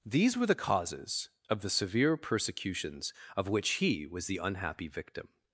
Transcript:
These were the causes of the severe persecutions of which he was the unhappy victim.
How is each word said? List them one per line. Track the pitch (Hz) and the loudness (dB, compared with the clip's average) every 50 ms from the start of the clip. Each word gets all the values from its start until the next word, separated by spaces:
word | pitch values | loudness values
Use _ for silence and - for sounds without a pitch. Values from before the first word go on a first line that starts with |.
| _ | _
These | 107 104 151 208 254 240 | 2 4 6 6 6 4
were | 247 247 | 4 4
the | 214 190 | 2 2
causes | - - - 101 92 85 - 78 69 69 - - - - - _ _ _ - | 2 4 2 4 2 2 -2 -8 -8 -8 -6 -6 -6 -6 -8 _ _ _ -2
of | 110 101 | -2 0
the | 101 95 | 0 -2
severe | - - 104 92 95 117 135 156 160 | 0 0 0 2 2 4 4 4 2
persecutions | - - - 117 104 - - - - - 98 90 - - 76 73 71 - - - - - - - | 0 0 0 0 0 0 -2 -6 -4 -4 -4 -4 -2 -4 -6 -6 -8 -10 -10 -10 -12 -20 -6 -4
of | 98 95 98 | -2 0 2
which | 104 104 92 - | 0 2 2 0
he | - - 190 185 113 76 76 | 0 2 2 2 2 0 -4
was | 69 87 87 85 | -6 -6 -8 -4
the | - 98 87 | -4 -4 -2
unhappy | 85 95 98 92 95 80 - - 87 78 | 0 -2 -2 -2 -4 -4 -4 -6 -8 -8
victim. | - 80 78 - _ - - - _ _ _ _ | -8 -10 -10 -8 _ -12 -12 -12 _ _ _ _